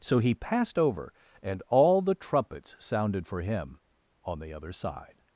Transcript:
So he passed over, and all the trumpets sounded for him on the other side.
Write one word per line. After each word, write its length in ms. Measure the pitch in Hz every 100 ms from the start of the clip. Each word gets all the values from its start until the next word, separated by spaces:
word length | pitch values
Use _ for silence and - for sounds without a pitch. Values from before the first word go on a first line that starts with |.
So 180 | - 123
he 140 | 120
passed 440 | 117 - 240 240 -
over, 360 | 156 90 62 _ _ _
and 200 | 98 95 -
all 320 | 127 156 190
the 140 | 190
trumpets 600 | 185 - 143 120 80 - -
sounded 480 | - 110 107 98 85
for 140 | 92
him 380 | 90 107 69 64 _ _ _ _
on 160 | - 82
the 140 | 78
other 200 | 78 78
side. 480 | 92 95 69 - _ _